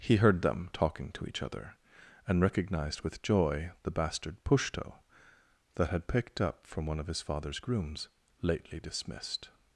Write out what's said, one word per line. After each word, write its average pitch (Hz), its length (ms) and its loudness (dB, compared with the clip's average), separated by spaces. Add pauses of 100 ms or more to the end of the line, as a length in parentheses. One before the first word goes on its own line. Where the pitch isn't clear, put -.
He 120 120 6
heard 98 260 6
them 82 320 0
talking - 380 0
to - 160 -8
each - 160 -6
other, - 340 -10 (500)
and 90 140 4
recognized 87 600 0
with - 200 -6
joy 82 500 4 (120)
the 95 80 -2
bastard 82 520 -4
Pushto - 520 0 (800)
that 85 160 0
had 87 160 -2
picked - 340 -2
up - 240 -2
from 78 220 -4
one 78 120 -2
of 76 60 -6
his 82 160 -6
father's 73 380 -4
grooms 82 500 -4 (320)
lately 85 380 -2
dismissed. - 720 -10 (240)